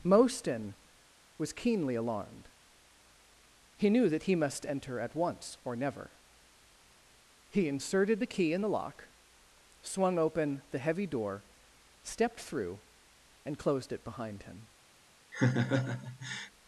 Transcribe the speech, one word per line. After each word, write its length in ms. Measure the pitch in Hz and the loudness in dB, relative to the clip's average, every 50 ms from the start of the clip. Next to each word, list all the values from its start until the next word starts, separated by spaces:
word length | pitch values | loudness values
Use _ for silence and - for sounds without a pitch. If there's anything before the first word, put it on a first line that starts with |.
| - | 6
Mostyn 680 | 175 190 214 262 240 - - - 170 131 113 107 101 98 - - - - - - - - - - - - | 8 8 8 8 8 4 -2 -4 -4 -4 -2 -4 -8 -10 -14 -20 -20 -20 -20 -20 -20 -20 -20 -20 -20 -6
was 160 | - 156 - - | -6 -6 -4 -4
keenly 400 | - - 240 233 202 160 131 123 | -2 0 2 2 2 0 0 0
alarmed; 560 | 117 113 120 110 101 92 - - - - - - - - - - - - - - - - - - - - - - - - - - - - - - | 0 0 -2 -2 -4 -6 -8 -14 -20 -20 -20 -20 -20 -20 -20 -20 -20 -20 -20 -20 -20 -20 -20 -20 -20 -20 -20 -20 -20 -20 -20 -20 -20 -20 -20 -2
he 120 | - 208 | 2 4
knew 220 | 202 208 254 247 175 | 6 6 6 6 4
that 140 | 151 160 - | 2 2 2
he 100 | 190 190 | 2 2
must 320 | 170 151 135 - - - | 2 2 0 -2 -4 -4
enter 340 | - 143 135 - 131 127 117 | -4 -4 -4 -4 -6 -4 -4
at 140 | 117 117 - | -4 -4 -2
once 460 | 151 175 170 - - - - - - - | -2 -2 -2 -2 -6 -12 -14 -16 -10 -8
or 120 | 131 120 | -6 -4
never. 380 | 117 135 143 - - - - - - - - - - - - - - - - - - - - - - - - - - - - - - - - | -2 -4 -4 -4 -6 -14 -16 -18 -20 -20 -20 -20 -20 -20 -20 -20 -20 -20 -20 -20 -20 -20 -20 -20 -20 -20 -20 -20 -20 -20 -20 -20 -20 -20 -2
He 180 | - 202 180 | 0 2 2
inserted 520 | 147 139 135 - - - 190 196 202 226 | 2 0 -4 -4 0 2 2 4 4 2
the 80 | 196 247 | 0 0
key 280 | - - - 180 156 160 | -4 0 0 2 2 2
in 80 | 185 | 0
the 80 | 208 208 | 0 0
lock, 400 | 160 98 - - - - - - - - - _ - - - - - - - - - - | 0 -2 -2 -6 -10 -14 -20 -20 -20 -20 -20 _ -20 -20 -20 -20 -20 -20 -20 -20 -20 -16
swung 340 | - - - 190 190 185 185 | -14 -8 -2 0 0 2 4
open 460 | 170 160 160 - 170 156 143 139 139 - - | 2 2 2 2 0 0 0 -2 -4 -8 -8
the 80 | - 135 | -8 -2
heavy 300 | 123 143 165 185 202 170 | -2 -2 0 0 -2 -2
door, 360 | 147 117 107 101 98 101 - - - - - - - - - - - - - | -2 -2 -2 -2 -4 -6 -10 -18 -20 -20 -20 -20 -20 -20 -20 -20 -20 -18 -14
stepped 360 | - - - 226 240 - - | -14 0 0 0 0 0 -8
through 400 | - - 175 139 98 85 92 101 - - - - - - - - - - - - - | -12 -6 -4 -4 -4 -4 -6 -10 -14 -20 -20 -20 -20 -20 -20 -20 -20 -20 -20 -14 -10
and 140 | 135 151 - | -10 -10 -2
closed 340 | - 170 143 131 120 - | 0 0 0 0 -2 -6
it 120 | 123 101 - | -10 -8 -8
behind 400 | 120 110 - 113 110 104 98 - | -10 -10 -8 -8 -10 -10 -12 -14
him. 240 | - - 98 113 - - - - - - - - - - _ _ _ - - 131 123 127 123 123 - 139 131 127 - - - - - - - - - - - - - - - - | -16 -16 -18 -18 -20 -20 -20 -20 -20 -20 -20 -20 -20 -20 _ _ _ -2 2 2 4 4 2 0 2 0 0 0 -2 -6 -8 -8 -12 -14 -12 -12 -10 -10 -10 -12 -14 -18 -20 -20